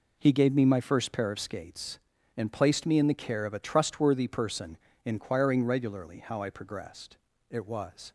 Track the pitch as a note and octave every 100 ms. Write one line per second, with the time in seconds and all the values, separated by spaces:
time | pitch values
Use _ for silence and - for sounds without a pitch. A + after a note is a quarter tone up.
0 | _ _ D3+ C#3 C#3 C#3 C3+ C3 - C3+
1 | - - G#2+ G#2 - G#2 E2+ - - -
2 | _ _ _ - A2 - C#3+ D3 E3 D#3
3 | D3 - - A2 G#2+ G2+ - D#3 D3+ -
4 | D3 C3 B2 - G#2+ - - E2 _ _
5 | A#2 G#2+ - C3 C#3 B2+ A#2+ C3 A#2 G2
6 | E2 F2+ - A2+ G2 - F#2+ G2+ E2+ -
7 | - - _ _ _ A#2+ G2 A2+ F2+ -
8 | -